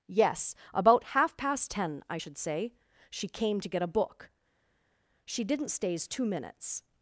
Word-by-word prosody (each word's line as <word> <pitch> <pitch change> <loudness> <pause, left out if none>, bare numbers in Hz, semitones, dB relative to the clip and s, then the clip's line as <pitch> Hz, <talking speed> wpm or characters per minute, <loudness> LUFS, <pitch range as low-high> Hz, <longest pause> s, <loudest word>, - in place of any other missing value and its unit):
"Yes; - - +3 0.2
about 230 +2 +8
half 300 +4 +3
past 280 -1 -1
ten, 165 -9 -3
I 170 - -4
should 160 -3 -8
say; 170 +11 -3 0.4
she 205 - -5
came 210 +1 -1
to 200 - -7
get 180 0 -1
a - - +1
book. 215 +6 -2 0.9
She 235 - -3
didn't 295 +5 -1
stays 175 -6 -2
two 255 - -2
minutes." 185 -8 -5
205 Hz, 160 wpm, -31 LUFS, 170-240 Hz, 0.9 s, about